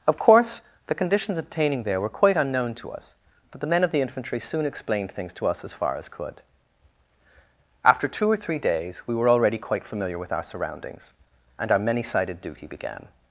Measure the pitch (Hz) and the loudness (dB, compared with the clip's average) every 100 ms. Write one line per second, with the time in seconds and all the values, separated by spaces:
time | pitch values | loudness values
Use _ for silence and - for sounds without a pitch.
0 | - 151 - 220 233 - _ _ - - | 2 4 8 8 6 -6 _ _ -8 -2
1 | 175 202 - 170 143 - 151 135 104 95 | 0 0 0 -6 -6 0 0 0 0 0
2 | 107 - 196 180 139 131 120 113 - - | -2 4 4 4 0 0 -2 -6 -10 -12
3 | - - _ _ _ 135 151 170 180 151 | -14 -20 _ _ _ -8 0 2 2 2
4 | 131 - 120 120 - 160 147 - - 104 | -2 -4 -6 -6 -4 -2 -2 -4 -4 -2
5 | 95 - 90 - 95 87 - - 78 69 | -2 -8 -10 -2 -2 -2 -8 -4 -4 -4
6 | - - 71 - _ _ _ _ _ _ | -10 -10 -10 -10 _ _ _ _ _ _
7 | _ _ _ - _ _ _ _ - - | _ _ _ -20 _ _ _ _ 4 4
8 | 135 - 214 214 - 156 104 82 85 92 | 0 0 2 2 0 0 0 0 -2 -8
9 | - 117 120 120 113 110 - 101 - 107 | -4 2 6 6 6 2 -2 -4 -2 -4
10 | 92 87 90 82 82 90 80 76 58 - | -2 -4 -4 -4 -4 -6 -6 -6 -12 -14
11 | - _ _ _ _ - 110 98 107 120 | -18 _ _ _ _ -8 -4 -2 -2 -4
12 | 117 98 92 90 87 73 76 78 57 50 | -2 -4 -4 -6 -10 -12 -16 -12 -10 -12
13 | 50 _ _ | -18 _ _